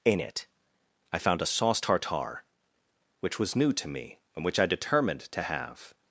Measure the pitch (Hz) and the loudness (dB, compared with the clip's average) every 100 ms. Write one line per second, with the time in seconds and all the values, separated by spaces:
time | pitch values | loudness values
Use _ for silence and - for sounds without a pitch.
0 | 120 98 113 - - _ _ _ _ _ | 4 2 0 -6 -10 _ _ _ _ _
1 | _ 85 98 87 80 - 113 110 - 92 | _ 0 2 2 0 2 2 2 2 0
2 | - 80 62 - _ _ _ _ _ _ | 2 -4 -4 -10 _ _ _ _ _ _
3 | _ _ 92 - 104 123 147 - 76 69 | _ _ -6 -2 0 2 2 0 -4 -10
4 | 60 - _ - 87 98 92 - - 147 | -10 -18 _ -4 -2 2 2 2 2 2
5 | 123 67 - - 82 73 62 - - _ | 2 -2 -8 -8 -4 -6 -6 -14 -20 _
6 | _ | _